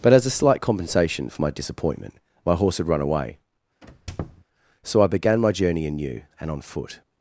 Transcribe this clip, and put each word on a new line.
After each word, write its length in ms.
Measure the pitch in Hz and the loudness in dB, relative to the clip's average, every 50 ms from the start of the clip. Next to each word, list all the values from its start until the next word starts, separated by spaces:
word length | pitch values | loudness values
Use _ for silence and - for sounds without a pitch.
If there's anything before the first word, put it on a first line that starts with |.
But, 120 | - 120 123 | 8 8 6
as 120 | 131 120 | 6 6
a 60 | 131 | 2
slight 300 | - - 156 139 135 - | -2 2 2 2 2 2
compensation 680 | - - 110 90 87 - - 90 85 80 - - 67 62 | 0 -2 -2 -2 -2 0 2 2 2 0 -2 -6 -8 -8
for 120 | - - 76 | -4 -4 -4
my 80 | 73 | -4
disappointment, 640 | 71 - 69 - - - - 80 - - - - _ _ _ _ _ _ _ | -2 -4 -10 -10 -6 -4 -2 -4 -4 -4 -12 -18 _ _ _ _ _ _ _
my 120 | 87 87 | 0 2
horse 220 | 85 101 95 87 - | 2 2 0 0 -2
had 80 | 85 | -2
run 140 | 82 82 73 | -2 0 -2
away; 360 | 71 71 78 76 65 57 - _ _ _ _ _ _ _ _ _ - - - _ _ - - - - - - - _ _ _ _ _ _ _ _ _ | 0 -2 -2 -2 -4 -6 -12 _ _ _ _ _ _ _ _ _ -20 -20 -20 _ _ -12 -8 -8 -10 -10 -12 -20 _ _ _ _ _ _ _ _ _
so 180 | - - 110 | 0 4 4
I 60 | 101 85 | 4 4
began 320 | 101 92 - 107 110 113 | 2 0 2 2 2 4
my 100 | 117 107 | 2 0
journey 360 | 95 92 98 87 85 82 80 | 2 2 0 0 2 0 -2
anew 360 | 76 76 73 73 67 60 57 - _ _ - | -4 -4 -4 -6 -6 -8 -10 -14 _ _ -10
and 120 | 78 80 | -8 -8
on 100 | 76 69 | -8 -8
foot. 400 | - - - - 62 - - - _ _ _ _ | -10 -10 -10 -10 -10 -10 -16 -20 _ _ _ _